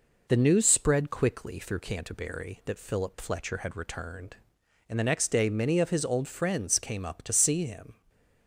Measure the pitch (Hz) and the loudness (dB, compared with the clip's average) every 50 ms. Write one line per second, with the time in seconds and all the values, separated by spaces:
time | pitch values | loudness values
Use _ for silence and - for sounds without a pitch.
0 | _ _ _ _ _ - 127 120 127 143 170 214 220 - - - - 151 143 143 | _ _ _ _ _ 2 4 6 8 8 6 6 6 4 4 4 4 2 2 2
1 | 147 - - - - 120 - - - - 95 92 - - 101 90 - - 104 85 | 0 -2 0 2 2 2 2 -2 -12 -10 -10 -10 -6 -4 -6 -6 -4 -4 -6 -6
2 | 80 - - - 87 82 87 87 87 92 95 - _ - 104 - - - 110 98 | -6 -8 -8 -8 -8 -8 -8 -8 -8 -10 -12 -10 _ -8 -8 -8 -6 -4 -2 -2
3 | 95 92 _ - - - 98 85 - - 98 - - 90 - 82 82 - - - | -2 -2 _ -12 -6 -4 -6 -4 -4 -6 -8 -6 -6 -8 -8 -8 -10 -10 -10 -10
4 | 87 85 85 92 92 - - - _ _ _ _ _ _ _ _ _ _ 113 113 | -10 -10 -12 -12 -14 -16 -18 -20 _ _ _ _ _ _ _ _ _ _ -2 0
5 | 113 123 147 - - - - 117 110 107 107 110 113 139 165 175 170 - 175 156 | 2 2 2 0 0 2 2 2 4 2 2 0 2 2 2 2 2 2 0 0
6 | 147 117 123 127 135 - - - 170 180 196 139 98 82 - - - - 113 98 | 0 0 0 -2 -2 -4 -4 -4 -2 -2 0 -2 0 0 0 0 0 -4 -6 -6
7 | 92 82 80 - - - - - - - 147 175 175 - 95 87 - - - _ | -6 -6 -8 -10 -6 0 2 4 4 4 2 0 -2 -4 -6 -10 -16 -20 -20 _
8 | _ _ _ _ _ _ _ _ _ | _ _ _ _ _ _ _ _ _